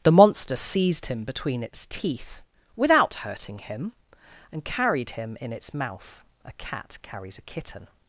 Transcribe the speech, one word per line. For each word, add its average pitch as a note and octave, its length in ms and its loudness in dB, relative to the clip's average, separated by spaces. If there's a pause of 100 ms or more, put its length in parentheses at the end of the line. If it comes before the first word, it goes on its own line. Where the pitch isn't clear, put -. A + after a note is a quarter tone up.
The D#3+ 80 6
monster F#3 440 8
seized F3+ 540 4
him A2+ 160 -6
between B2 380 -4
its - 240 -2
teeth, - 540 -6 (340)
without D4+ 420 2
hurting G2+ 420 -6
him, C3+ 340 -8 (580)
and D#3 140 -12
carried F#3+ 460 -2
him A2+ 320 -10
in A#2+ 100 -8
its - 220 -6
mouth, B2 480 -8 (240)
a - 80 -14
cat - 480 -10
carries F#2+ 340 -10
a - 60 -18
kitten. - 480 -12 (180)